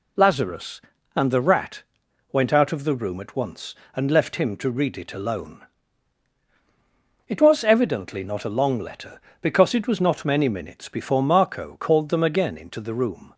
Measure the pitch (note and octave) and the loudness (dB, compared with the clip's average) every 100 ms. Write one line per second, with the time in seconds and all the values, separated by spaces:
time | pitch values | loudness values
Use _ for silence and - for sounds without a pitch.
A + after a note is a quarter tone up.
0 | _ - G3 C#3 G2 E2+ - - _ _ | _ 4 4 4 -4 -6 -14 -18 _ _
1 | _ - C#3 B2 C#3 E3+ - - _ _ | _ -2 2 2 2 2 0 -16 _ _
2 | _ _ _ C3+ B2+ D3 C#3+ D3+ C#3+ C3 | _ _ _ 0 2 2 2 0 -4 -2
3 | G#2 F2+ G2+ - G#2+ D#2 - - - - | -4 -6 -8 -6 -6 -8 -16 -18 -12 -6
4 | C3+ D#3 - - C3+ G2+ C3+ A#2+ C#3+ F2+ | 2 2 0 -4 -4 -2 -4 -2 -4 -4
5 | E2 G2 G#2 G#2+ - - - _ _ _ | -12 -8 -6 -6 -8 -18 -20 _ _ _
6 | _ _ _ _ _ _ _ _ _ _ | _ _ _ _ _ _ _ _ _ _
7 | _ _ _ G#3+ D4+ D#4 A3 A3+ G#3+ A#2+ | _ _ _ 4 6 6 4 4 2 -2
8 | F2+ G#2 F#2+ G#2 A2+ A2 C#3 B2 E2 - | -4 -8 -6 -6 -4 0 0 0 -6 -12
9 | - - _ _ D#3+ - F3 A#3+ G#3+ F#3 | -18 -20 _ _ -2 4 4 4 0 2
10 | F3+ D3+ D3+ C#3+ C#3 F#2+ - - - - | 2 0 0 2 2 -2 -8 -16 -10 -10
11 | - C3+ C3+ F3+ F#3 - D2+ - - D#3 | 0 0 4 4 2 -2 -12 -8 2 2
12 | D3+ E3 E3 E3 D#3+ D#2 E2+ - G#2+ A2+ | 2 0 0 0 -2 -6 -12 -10 -6 -4
13 | A#2+ E2+ - | -4 -4 -16